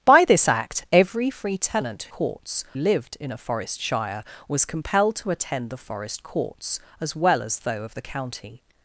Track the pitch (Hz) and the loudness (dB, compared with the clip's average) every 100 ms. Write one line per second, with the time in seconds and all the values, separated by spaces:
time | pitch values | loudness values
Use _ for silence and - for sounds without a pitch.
0 | - 294 359 185 - 113 - - - 175 | 8 8 8 6 6 0 -2 -8 4 6
1 | 185 226 254 - 202 196 - 220 123 104 | 6 2 -4 -4 -6 -4 -2 -2 -4 -8
2 | - - 147 - - - - 135 170 175 | -14 -4 -4 -4 -10 -12 -10 -2 0 0
3 | 117 - 143 110 - 117 95 - - 120 | -2 -10 -10 -8 -4 -4 -4 -8 -4 -2
4 | 104 104 - - - 143 - 165 - 196 | -2 -6 -10 -20 -6 -4 -2 -6 0 2
5 | 208 220 196 170 - 135 117 123 - 104 | 2 0 -4 -4 -4 -6 -6 -10 -10 -10
6 | 107 - - 170 120 - - - - - | -8 -12 -6 -4 -4 -8 -10 -10 -12 -10
7 | 156 156 180 139 113 - - 110 110 - | -8 0 2 2 -2 -6 -4 -6 -8 -12
8 | - 139 127 - 104 110 _ _ | -10 -8 -8 -10 -16 -20 _ _